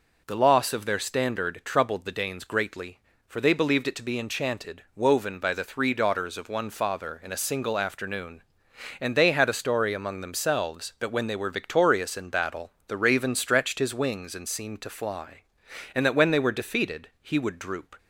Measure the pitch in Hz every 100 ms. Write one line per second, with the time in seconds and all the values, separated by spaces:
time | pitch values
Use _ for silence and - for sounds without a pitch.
0 | _ _ - 104 131 131 - 117 104 101
1 | - 131 127 107 87 87 - 139 120 101
2 | 92 92 98 92 - 107 107 95 90 -
3 | _ _ _ 117 135 160 151 139 131 -
4 | 120 120 113 - 135 113 85 - _ -
5 | 127 139 104 92 92 90 92 - 131 117
6 | 107 92 90 82 87 110 110 - 107 95
7 | 87 82 92 92 - 139 120 110 98 -
8 | 98 101 87 82 _ _ _ - - -
9 | 123 120 170 139 127 113 135 120 107 101
10 | 98 95 90 87 156 139 85 82 - _
11 | 110 117 113 104 98 95 - 160 175 107
12 | 87 - 92 87 82 85 85 _ - 101
13 | 113 127 127 120 - 123 - - 131 117
14 | 139 101 90 92 87 - 107 107 104 -
15 | 110 92 80 - _ _ _ - - 131
16 | 135 131 160 151 127 113 - 233 101 78
17 | - _ - 151 117 87 92 90 - -